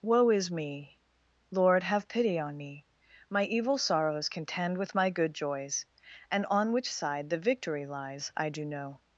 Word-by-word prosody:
Woe 235 +2 +6
is 195 -4 +3
me! 145 -4 -7 0.5
Lord, 185 -1 +6
have 205 +1 0
pity 225 -8 +1
on 145 -1 -5
me; 145 0 -13 0.4
my 200 0 +2
evil 230 +7 +1
sorrows 155 - +2
contend 175 +2 -3
with 195 +1 -4
my 190 -1 +4
good 165 -4 0
joys, 140 -2 -3 0.5
and 200 +1 +1
on 205 +3 +3
which 250 +2 +1
side 145 -1 -3
the 170 - 0
victory 165 - -1
lies 140 0 -7
I 155 - 0
do 150 0 -7
know. 140 -2 -8
170 Hz, 170 wpm, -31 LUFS, 145-200 Hz, 0.5 s, Woe